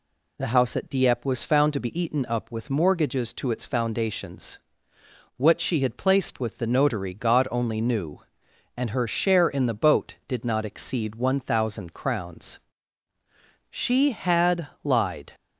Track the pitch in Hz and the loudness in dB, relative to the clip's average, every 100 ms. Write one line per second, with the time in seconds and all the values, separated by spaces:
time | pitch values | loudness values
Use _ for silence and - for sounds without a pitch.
0 | _ _ _ - 131 127 123 - - 131 | _ _ _ -8 2 2 2 -2 -4 2
1 | 127 120 139 127 - 147 151 143 113 170 | 2 2 -2 -4 2 2 2 0 -4 -4
2 | 180 151 123 117 - 117 - 139 180 175 | -2 -2 -2 -4 -4 -10 -4 0 2 2
3 | 147 135 120 - 127 113 - 123 117 113 | 0 0 -4 -4 -4 -4 -2 -2 -2 -2
4 | 113 - 90 87 - - _ _ _ _ | -4 -4 -10 -12 -14 -16 _ _ _ _
5 | - - _ _ 143 165 - 160 131 - | -20 -20 _ _ 2 4 0 0 0 0
6 | 190 196 - - 120 - 113 123 143 110 | 2 2 0 -6 -6 -4 0 2 2 0
7 | 95 95 117 120 131 123 120 110 117 117 | -4 -2 2 2 2 -2 -2 0 0 0
8 | 80 - _ _ _ _ _ - 120 127 | -2 -10 _ _ _ _ _ -6 -4 -2
9 | 117 - 196 185 170 139 123 107 151 123 | -2 -2 2 4 2 2 -2 2 4 4
10 | - - - 123 120 110 110 - - 127 | 0 -20 -6 -4 0 -2 -2 -10 -4 -2
11 | 110 113 127 139 - 117 110 107 87 - | -2 -2 0 0 0 0 0 -4 -10 -6
12 | 139 113 87 - - - _ _ _ _ | -4 -4 -6 -12 -14 -14 _ _ _ _
13 | _ _ _ _ _ _ _ - - 254 | _ _ _ _ _ _ _ -8 0 2
14 | 285 208 175 170 175 175 147 _ 147 123 | 2 0 0 2 2 0 -6 _ 0 2
15 | 98 80 71 - _ | 2 -4 -14 -20 _